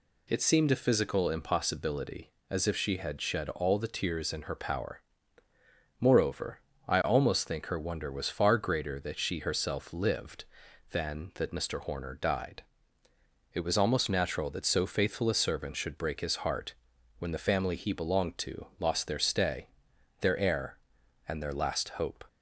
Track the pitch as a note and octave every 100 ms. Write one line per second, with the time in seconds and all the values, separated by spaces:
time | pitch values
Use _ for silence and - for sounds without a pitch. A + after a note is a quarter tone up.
0 | _ _ _ A2+ - D#3+ D3+ B2+ - G#2+
1 | G#2 G2 F2 E2 - F2 - D#2+ - D2
2 | - - - _ _ F#2+ G#2 - - F2+
3 | E2 D2 - E2 D2 - F2+ G2+ A2 -
4 | F2+ E2 D#2 D#2+ D#2 E2 - C2+ - -
5 | _ _ _ _ _ _ _ _ _ _
6 | B2+ B2 D2+ - - - _ _ - F#2
7 | E2 A#2+ C3+ F#2+ - D#2+ - E2+ D#2+ E2
8 | D2 C2+ - - G#2 A2 F#2+ D#2+ D2 C#2
9 | D2+ - - E2+ E2 D2+ - C#2 - F2
10 | G2+ B1+ A1 - - - - - - F2
11 | D2+ D2+ F#2 - D#2+ E2 - D2 - C#2
12 | C2 C#2+ E2 C2+ - - - _ _ _
13 | _ _ _ _ _ - E2+ F#2+ G2+ B2+
14 | - F#2+ F2 - D2 C#2+ - F#2+ F2+ -
15 | G#2 - A2+ A2 - D#2 C#2+ - E2+ D2
16 | D#2+ D2 E2 - E2 C#2+ - - _ _
17 | _ - E2+ D#2+ - G2 F#2+ E2+ - F#2
18 | E2 F#2+ F2 - - - - - E2 D#2+
19 | - D2 - - F2 C2+ - _ _ _
20 | _ _ F#2+ - F#2+ D2+ - - _ _
21 | _ _ - D2+ D2 C#2+ C#2+ - - -
22 | D#2 - - _